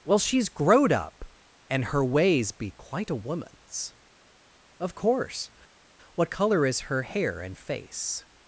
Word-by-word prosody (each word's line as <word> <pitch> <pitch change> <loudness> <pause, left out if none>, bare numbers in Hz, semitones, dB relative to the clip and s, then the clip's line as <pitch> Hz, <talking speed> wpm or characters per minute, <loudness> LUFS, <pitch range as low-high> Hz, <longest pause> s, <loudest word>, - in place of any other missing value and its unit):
'Well, 200 +6 +5
she's 240 0 +2
growed 220 - +6
up, - - -2 0.4
and 130 -2 0
her 140 -2 +1
ways 140 - +4
be 105 -4 -9
quite - - -8
a - - -1
woman's.' - - -7 0.8
'Of 180 0 -5
course. 235 +5 -1 0.7
What 170 -1 +1
colour 195 -7 +3
is 130 +2 -1
her 130 -1 0
hair 125 - -2
and 90 +1 -10
face? - - -5
160 Hz, 140 wpm, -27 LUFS, 130-205 Hz, 0.8 s, growed